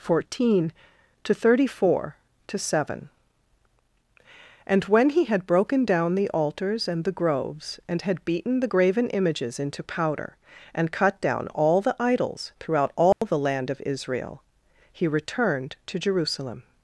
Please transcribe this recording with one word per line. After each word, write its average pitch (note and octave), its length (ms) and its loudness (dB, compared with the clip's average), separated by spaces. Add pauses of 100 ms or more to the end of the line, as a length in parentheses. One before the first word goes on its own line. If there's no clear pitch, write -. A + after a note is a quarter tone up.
Fourteen F3 720 0 (520)
to G#3+ 80 0
thirty A#3 500 2
four D3+ 320 0 (320)
to - 100 -8
seven - 540 -4 (1500)
And G3 200 2
when A3+ 260 4
he E4 140 2
had G3+ 200 0
broken A#3+ 400 2
down F3 300 2
the G3+ 140 0
altars F#3 580 -2
and E3+ 160 -4
the F#3+ 80 0
groves, D#3 760 -4
and E3+ 140 -4
had F#3 240 -2
beaten A#3+ 360 -2
the B3+ 60 -2
graven F#3+ 440 2
images D#3 500 -2
into C#3+ 240 -6
powder, - 540 -4 (360)
and E3 160 0
cut G3 300 0
down B2 280 0
all D#3+ 340 2
the B3 180 -2
idols A#3+ 600 -2
throughout D3 360 0
all F#3 300 4
the E3+ 120 0
land C3+ 320 -2
of C3+ 140 -6
Israel, - 580 -6 (480)
he - 160 -4
returned D3+ 720 -2 (120)
to F#3 120 -6
Jerusalem. C#3+ 640 -4 (200)